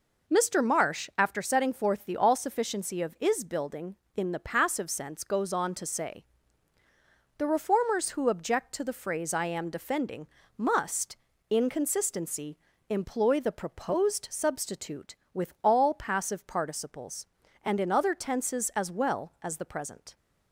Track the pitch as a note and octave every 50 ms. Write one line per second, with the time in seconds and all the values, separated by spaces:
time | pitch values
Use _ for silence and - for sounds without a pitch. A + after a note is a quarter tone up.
0 | _ _ _ _ _ _ D#4 G#4 A#4+ - - F4 B3 A3+ C#4+ E4 G#3+ C#3+ D#3 -
1 | - - _ - G3 - - G3+ F#3+ - C4 C4 C4 C4 B3+ - G#3+ G3+ G3 G3+
2 | - - F3 - - A3 B3+ - - C4 - - A3+ - - G3+ F#3 - F#3 F3
3 | E3+ E3 E3+ _ C4+ F#4 A4 E4+ G#3+ D#3+ E3+ D#3+ C#3+ D3 - D3+ E3+ F#3 G3 _
4 | _ _ _ - F#3+ F3+ F3 D#3 _ - - B3 D4 F4 - - F3+ E3 - -
5 | C#3+ C#3+ D3+ - - _ G3+ G3 G3 F3+ F#3 F3+ F3+ F3+ F3+ - F3 - - -
6 | D#3+ C3 - - _ _ _ _ _ _ _ _ _ _ _ _ _ _ _ _
7 | _ _ _ _ _ _ _ - D4 D4 D#4 D4+ - - F#4+ A4+ A#4+ A#4 G#4+ F#4
8 | - - - D4+ C#4 A#3+ G#3+ E3+ E3 - A#3 B3+ - _ - - C4+ B3 B3 -
9 | - G3 E3+ D#3+ E3+ D#3 F#3 E3 E3+ E3+ E3+ E3+ E3+ E3+ D#3+ E3+ - - C4 D#4
10 | C4 - A#2 B2+ D#3 _ _ _ _ _ _ - G#3 D#4 A#4 - - - - -
11 | - _ - _ _ _ _ _ _ _ G#3+ A3+ A#3+ B3+ - D#4+ D4 - - G3+
12 | G#3 - - F#3 E3+ - - - D3 D3+ D3+ _ _ _ _ _ _ _ G#3+ G3
13 | F#3 - - A#3 G#3+ A#3 C#4 D4+ B3+ A3 - - - D#3+ _ - - - - E4+
14 | G4 G#4 G#4 - - - - - - - - - - - - - - - D3+ C#3
15 | - - - _ _ _ _ F3+ F3 - - _ - G#3+ A3+ B3 C4+ D4 D#4 _
16 | - - F#3+ G3 F#3+ - G3+ F#3 _ - - F#3 D#3 D3 D#3 - - D3+ - D#3
17 | B2 - - - - _ _ _ _ _ _ _ _ - G3+ G3+ F#3+ F3 F#3+ C4
18 | D#4 G4 F4 _ - - B3+ B3+ B3 - C4 B3 A3 - - G#3 F#3+ F3 F3 G3
19 | C4+ C4+ E3 G2+ C#3 E3+ _ _ - F3 D#3+ - F3 _ - D#3+ D3+ - - -
20 | _ - - _ _ _ _ _ _ _